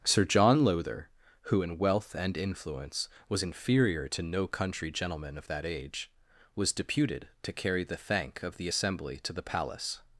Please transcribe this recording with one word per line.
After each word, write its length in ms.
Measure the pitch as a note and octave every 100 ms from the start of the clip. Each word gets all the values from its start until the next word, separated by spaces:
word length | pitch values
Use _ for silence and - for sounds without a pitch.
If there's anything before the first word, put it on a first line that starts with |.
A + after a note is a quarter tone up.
Sir 220 | - -
John 400 | F#2+ G2+ G#2+ D3+
Lowther, 440 | B2+ E2+ D#2 A1 - _ _ _
who 180 | - G2+
in 160 | E2+ E2+
wealth 360 | G2 G2+ - D#2+
and 220 | F#2+ E2
influence 720 | F#2+ F#2 - C#2 C2+ - - - -
was 140 | G2
inferior 680 | F#2 - - C3 A#2+ D#2+ D2
to 160 | -
no 240 | E2+ F#2 F#2+
country 460 | - F#2+ F2+ E2
gentleman 440 | - F2+ D#2 D2 D2
of 120 | -
that 180 | D2+ E2
age, 460 | D#2 C#2 - - _ _ _ _
was 180 | - G2
deputed 560 | - - - C#3+ - - _
to 100 | -
carry 320 | - G2 F#2
the 120 | E2+ E2+
thank 460 | - G2+ E2 -
of 160 | F2 -
the 100 | F2
assembly 540 | - G2+ F#2 C#2+ C2+
to 80 | -
the 100 | E2+
palace. 600 | - F2+ C#2+ - - - _